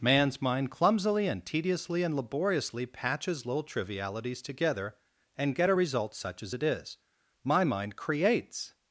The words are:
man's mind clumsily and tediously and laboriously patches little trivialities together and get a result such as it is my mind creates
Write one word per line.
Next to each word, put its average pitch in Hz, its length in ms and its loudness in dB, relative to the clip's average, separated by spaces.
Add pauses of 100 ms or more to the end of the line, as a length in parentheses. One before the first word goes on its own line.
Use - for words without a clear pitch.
man's 135 400 4
mind 131 300 0
clumsily 208 560 2
and 104 180 -4
tediously 175 560 -2
and 165 140 0
laboriously 139 720 -2
patches 135 580 -2
little 139 180 -2
trivialities 104 800 -4
together 131 560 -2 (400)
and 139 180 0
get 175 140 2
a 196 60 4
result 135 420 0
such - 280 -8
as 101 120 -6
it 127 100 -4
is 139 360 -2 (440)
my 165 220 4
mind 104 320 0
creates - 800 0 (160)